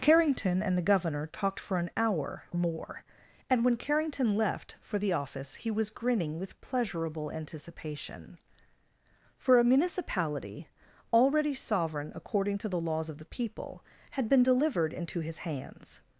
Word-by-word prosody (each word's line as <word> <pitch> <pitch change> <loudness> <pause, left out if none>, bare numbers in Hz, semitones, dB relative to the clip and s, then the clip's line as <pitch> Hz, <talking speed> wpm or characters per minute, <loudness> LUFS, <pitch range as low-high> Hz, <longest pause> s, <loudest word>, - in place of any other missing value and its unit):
Carrington 280 - +5
and 185 -4 +1
the 180 -1 0
governor 165 -7 +2
talked 195 +4 -2
for 190 - -2
an 175 -1 -2
hour 210 -11 0
more, 170 -2 -3 0.4
and 250 -3 +4
when 245 -1 +4
Carrington 285 -4 +1
left 215 -2 -1
for 210 - -3
the 200 -2 0
office 140 -3 -3
he 230 - -4
was 215 0 0
grinning 200 -11 -1
with 190 - -8
pleasurable 165 - -2
anticipation. 155 -1 -8 1.0
For 255 -3 +6
a - - +5
municipality, 200 - +1 0.5
already 285 +5 +5
sovereign 165 - -1
according 200 0 -1
to 215 - -3
the 180 -3 -1
laws 160 -1 -1
of 155 -2 -7
the 155 - -12
people, 235 +1 -6 0.3
had 265 -5 -1
been 265 0 +7
delivered 250 - +3
into 170 0 -4
his 160 0 -5
hands. 150 -6 -7
195 Hz, 150 wpm, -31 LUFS, 160-245 Hz, 1.0 s, been